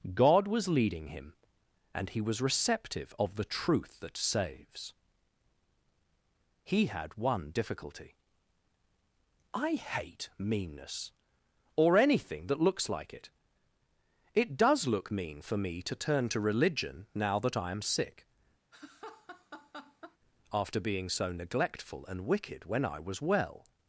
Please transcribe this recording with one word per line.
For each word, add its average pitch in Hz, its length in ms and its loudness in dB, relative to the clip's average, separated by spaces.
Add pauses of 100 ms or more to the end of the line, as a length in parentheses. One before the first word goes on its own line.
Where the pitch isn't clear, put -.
(140)
God 160 320 8
was 208 200 0
leading 104 400 2
him, 71 260 -10 (600)
and 92 160 -2
he 110 120 -4
was 110 200 0
receptive - 760 0
of 101 180 0
the 107 80 -2
truth - 560 0
that - 160 -10
saves. - 760 -4 (1700)
He 202 220 2
had 78 300 -6
one 107 340 -2
difficulty.' - 640 -6 (1400)
I 294 200 0
hate - 640 -6
meanness, 95 760 -4 (640)
or 170 220 8
anything 214 480 4
that 139 160 2
looks 185 260 2
like 76 240 -4
it. - 180 -16 (1040)
It 214 220 2
does 233 320 4
look 104 240 0
mean 78 300 -4
for - 160 -2
me 90 240 -2
to - 140 -6
turn 135 340 0
to 113 100 -2
religion 104 760 0
now 104 260 0
that 117 180 0
I 87 120 -2
am 104 120 -4
sick, - 440 -4 (2250)
after 104 260 -2
being 92 300 -2
so 92 240 -2
neglectful 85 760 -4
and 92 200 -8
wicked 147 400 -4
when 120 180 0
I 76 140 -4
was 92 240 -8
well." 160 420 -2 (240)